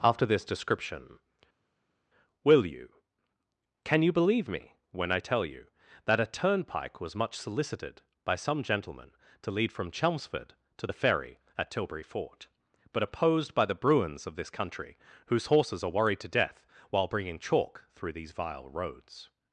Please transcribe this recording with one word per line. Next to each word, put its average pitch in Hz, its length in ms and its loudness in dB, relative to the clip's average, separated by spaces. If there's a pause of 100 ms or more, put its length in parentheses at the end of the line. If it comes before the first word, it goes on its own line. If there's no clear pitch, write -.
After 117 220 6
this 104 180 2
description, 71 760 -6 (1200)
will 139 220 8
you 64 240 -10 (960)
can 156 200 4
you 175 80 6
believe 175 360 2
me - 260 -6 (180)
when 90 180 -2
I 92 80 2
tell 110 260 0
you, 65 220 -10 (400)
that 110 140 4
a 113 60 2
turnpike 180 760 -2
was 85 160 -8
much 113 200 -2
solicited - 680 -8 (220)
by 90 120 0
some 147 260 -4
gentlemen 78 480 -4 (320)
to - 80 -6
lead 110 220 0
from 90 180 -6
Chelmsford 139 640 -4 (240)
to 101 100 -8
the 95 80 -6
ferry 73 460 0 (180)
at - 140 -4
Tilbury 82 320 -6
Fort, - 460 -10 (420)
but 110 120 0
opposed 160 520 0
by 113 100 4
the 95 100 0
bruins 98 520 2
of 82 80 -10
this 82 160 -8
country - 460 -8 (300)
whose 117 200 0
horses 147 380 2
are 87 60 -2
worried 101 300 2
to 98 80 -10
death - 380 0 (240)
while 98 160 2
bringing 92 320 -6
chalk - 540 -2
through 80 200 -8
these 78 200 -12
vile 71 360 -8
roads? 71 600 -10 (240)